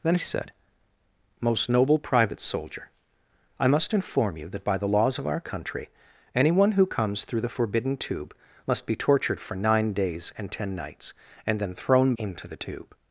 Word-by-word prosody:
Then 165 +1 +3
he 180 - +1
said: - - 0 0.9
"Most 120 +1 +2
noble 130 +5 +5
Private 120 -7 +2
Soldier, - - -3 0.7
I 130 - +4
must 150 - +3
inform 120 - 0
you 80 +2 -10
that 100 +1 -8
by 95 -1 +1
the 100 +1 -2
laws 110 +6 +3
of - - -5
our 75 - -1
country - - -7 0.4
anyone 170 - +5
who 195 -2 +5
comes 105 - 0
through 115 -2 -3
the 120 +1 -4
Forbidden 120 +3 0
Tube 75 - -5 0.3
must - - +1
be 115 - 0
tortured 140 +4 +2
for - - -8
nine 110 +2 +2
days 90 -4 -2
and 100 -2 -8
ten 100 -2 -4
nights 75 -4 -7 0.3
and 110 -1 0
then 95 -3 -4
thrown 130 +4 +4
into 100 -6 -7
the - - -11
Tube. - - -9
110 Hz, 185 wpm, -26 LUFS, 100-135 Hz, 0.9 s, noble